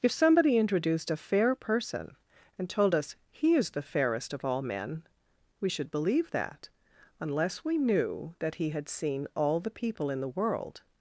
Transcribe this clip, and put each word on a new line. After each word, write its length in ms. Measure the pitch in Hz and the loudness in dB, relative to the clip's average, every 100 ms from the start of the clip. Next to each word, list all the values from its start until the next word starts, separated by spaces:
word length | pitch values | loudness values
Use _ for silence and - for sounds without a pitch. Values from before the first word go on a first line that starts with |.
If 80 | 240 | 2
somebody 460 | - 320 330 302 233 | 4 6 6 6 4
introduced 540 | 220 185 160 160 - | 4 2 2 0 0
a 60 | 156 | -6
fair 380 | - 202 233 | 0 2 2
person 640 | 262 - 226 - 95 82 - _ _ _ - | 0 -2 -2 -2 -8 -8 -16 _ _ _ -10
and 120 | 185 | -4
told 260 | - 202 | 2 4
us 220 | 165 - - _ | 4 -2 -14 _
he 240 | - 311 | 0 4
is 160 | 330 190 | 4 2
the 120 | 147 | -4
fairest 500 | - 151 131 117 - | -2 0 0 0 -4
of 120 | 143 | -6
all 180 | 139 127 | -2 -2
men, 400 | 131 98 107 160 _ _ _ _ _ _ | -2 -4 -4 -8 _ _ _ _ _ _
we 80 | 190 | -4
should 240 | - 135 | -4 -4
believe 400 | 151 160 277 330 | -2 0 0 0
that, 380 | 127 82 - - _ _ _ - _ | -4 -4 -8 -20 _ _ _ -20 _
unless 460 | 156 143 175 - | -4 0 -2 -2
we 140 | 311 320 | -4 0
knew 560 | 254 190 113 87 156 - | 2 2 0 -4 -10 -6
that 180 | 160 - | -6 -2
he 140 | 156 | -4
had 180 | 151 147 | -4 -8
seen 380 | - 156 139 143 | -6 -4 -2 -4
all 240 | - 147 165 | -2 0 0
the 120 | 208 | -4
people 400 | - 233 214 143 | -6 -6 -4 -4
in 100 | 135 | -2
the 80 | 135 | -4
world. 540 | 151 220 139 - - _ _ | -2 -2 -2 -6 -14 _ _